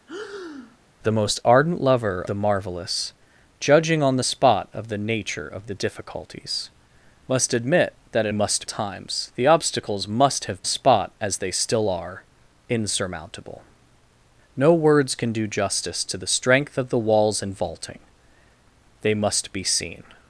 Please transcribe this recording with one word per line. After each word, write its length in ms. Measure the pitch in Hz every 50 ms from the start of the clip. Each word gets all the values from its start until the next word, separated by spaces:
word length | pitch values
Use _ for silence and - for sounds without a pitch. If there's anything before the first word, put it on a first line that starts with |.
| _ - 302 392 440 403 403 392 359 330 294 269 240 226 _ _ _ _ _ _ -
The 80 | 113
most 280 | 107 110 104 101 - - -
ardent 380 | 117 120 131 147 170 175 -
lover 420 | 139 131 131 120 117 104 90 92 -
the 80 | - 101
marvelous, 760 | 101 104 104 101 98 95 95 90 87 87 - - - - - _ _ _ _ _ _ _ _ _ _
judging 420 | - - 143 165 160 160 165 156
on 140 | 143 135 131
the 80 | 127
spot 460 | 120 - - _ 131 131 107 92 - - -
of 140 | 107 107 113
the 80 | 107
nature 540 | 101 104 107 113 110 98 - - - 76 -
of 160 | - 113 101
the 80 | 98 98
difficulties, 960 | - - 104 - - - - - 80 85 - - - - - - - - - _ _ _ _ _ - _ - _ _ _ -
must 240 | 131 127 - -
admit 400 | 131 117 117 127 170 175 117 - - _ _ _
that 120 | - 117 107
at 100 | 104
must 360 | 104 104 104 98 - - -
times 640 | - - - 110 101 92 98 98 - - - - - _
the 100 | - 123
obstacles 600 | 143 165 160 - - - 117 - - 104 98 90 101
must 360 | 104 120 139 135 - - -
have 180 | - 98 87 -
spot, 460 | - - - - 139 120 101 87 - _ _
as 180 | 110 101 92
they 120 | - 101 92
still 400 | 87 - - - 127 113 107 101
are, 320 | 90 85 85 87 87 - - _ _ _ _ _ _ _ _ -
insurmountable. 920 | 123 113 107 98 - - 101 92 90 80 78 - - - - - - - - _ _ _ _ _ _ _ _ _ _ _ _ _ _ _ _ _ _
No 180 | 131 131 160 170
words 420 | 165 156 156 151 147 135 127 -
can 160 | - 123 117
do 160 | 110 110 110
justice 560 | 101 - 107 98 95 - - - 87 82 - -
to 140 | - -
the 100 | 92 95
strength 500 | - - - - 127 127 135 147 - -
of 120 | - 131 123
the 100 | - 123
walls 420 | 110 107 110 107 107 107 101 -
and 160 | 107 98 95
vaulting; 400 | - 92 85 82 - - - - - - _ _ _ _ _ _ _ _ _ _ _ _ _ _ _ _ _ _ _
they 140 | - 107 107
must 360 | 104 104 101 - - - -
be 120 | - 98 92
seen. 400 | - - - 90 85 98 - - - - - _